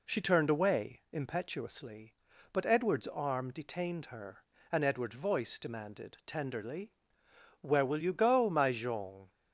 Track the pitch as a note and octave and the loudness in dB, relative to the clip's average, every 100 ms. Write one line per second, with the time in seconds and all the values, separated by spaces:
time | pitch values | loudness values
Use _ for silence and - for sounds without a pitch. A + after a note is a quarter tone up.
0 | - G#3+ F3+ F3 D3 D3+ G3 C#3 A2 A#2 | -4 -4 4 4 6 4 4 2 -2 -12
1 | _ D#3+ C3+ F3 F3+ - A2+ - B2+ G#2+ | _ -6 -4 -4 -4 -8 -8 -10 -12 -14
2 | A2 _ _ - - F#3+ - A3+ A#3 D3 | -18 _ _ -20 -4 -2 4 4 4 0
3 | - E3 C#3+ B2+ B2+ - - F3+ F3 F3 | -2 -4 -2 -2 -4 -8 -8 -6 -4 -6
4 | - A#2 G2 F#2+ _ _ _ D#3+ C#3+ B2+ | -10 -12 -12 -14 _ _ _ 2 2 0
5 | A#2+ A#2+ F#3+ F3 A2+ - - A#2 G#2 G#2 | -4 -4 0 0 -2 -8 -8 -8 -10 -12
6 | G2+ - - D#3 C3+ A#2+ G#2 D#3+ G#3+ _ | -14 -14 -8 -6 -4 -6 -6 -10 -12 _
7 | _ _ _ - - _ C#3+ C#3+ C3 D3+ | _ _ _ -20 -20 _ 2 2 4 2
8 | E3+ F3+ A3+ C4 A3+ D#3 C3+ A#2 A#2+ A2+ | 0 4 6 6 4 4 4 2 -2 -4
9 | F#2+ F#2+ F#2+ _ _ | -6 -12 -20 _ _